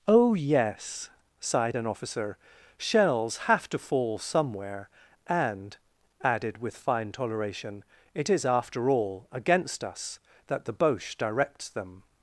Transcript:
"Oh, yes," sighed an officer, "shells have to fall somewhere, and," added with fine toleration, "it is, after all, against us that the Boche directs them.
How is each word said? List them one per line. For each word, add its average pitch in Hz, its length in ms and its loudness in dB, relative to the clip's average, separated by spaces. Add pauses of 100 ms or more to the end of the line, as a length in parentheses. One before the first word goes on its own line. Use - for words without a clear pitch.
"Oh, 233 260 8
yes," 139 760 0 (300)
sighed 117 380 0
an 117 100 -2
officer, 107 520 -4 (400)
"shells 131 600 2
have - 340 0
to 147 80 -4
fall 117 400 -2
somewhere, 101 720 -4 (380)
and," 110 500 -2 (460)
added 113 360 0
with 117 180 -6
fine 113 340 -2
toleration, 107 720 -6 (320)
"it 147 140 -4
is, 175 160 2
after 123 440 0
all, 101 440 0
against 135 500 0
us - 360 -10 (280)
that - 180 -4
the - 80 -6
Boche 131 440 0
directs 117 520 -2
them. 95 340 -10 (200)